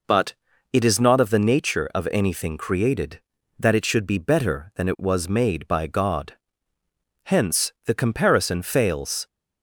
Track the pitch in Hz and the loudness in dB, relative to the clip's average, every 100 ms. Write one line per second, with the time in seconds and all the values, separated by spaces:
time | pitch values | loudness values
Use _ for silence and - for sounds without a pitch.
0 | - 101 - _ _ _ _ 131 117 107 | 2 0 0 _ _ _ _ 2 2 4
1 | 123 131 107 107 107 143 - - 73 95 | 4 4 4 2 2 2 0 -4 -4 -4
2 | 82 104 98 85 87 78 - 92 117 135 | -2 0 0 -2 -6 -6 -2 0 0 -2
3 | 71 - _ _ _ - 113 110 - 117 | -6 -10 _ _ _ -2 2 2 2 -2
4 | 98 98 82 160 117 69 80 - 92 - | 0 -2 0 0 0 -4 -8 -4 -2 -2
5 | 95 92 85 107 123 82 - 80 80 98 | 0 -2 0 0 0 -2 -4 -4 -2 -2
6 | 98 80 71 - _ _ _ _ _ _ | -2 -2 -8 -20 _ _ _ _ _ _
7 | _ _ - 190 98 - - _ - 113 | _ _ -2 0 0 -2 -4 _ -4 -2
8 | 123 110 196 120 - 87 - 143 104 73 | -2 0 2 2 2 -4 -2 0 0 -2
9 | 67 - - _ _ _ | -6 -8 -10 _ _ _